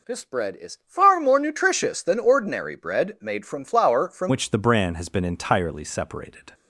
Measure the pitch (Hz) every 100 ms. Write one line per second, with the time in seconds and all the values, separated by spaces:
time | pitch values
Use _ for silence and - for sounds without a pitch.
0 | - 247 - 127 101 92 - - _ -
1 | 392 359 277 277 294 311 370 - 135 -
2 | - 208 - 269 196 110 76 71 82 104
3 | 185 - 107 104 - 143 - 233 180 117
4 | 117 - 185 131 - 110 113 113 90 80
5 | 85 98 87 87 - 104 85 73 76 -
6 | 80 - - - - _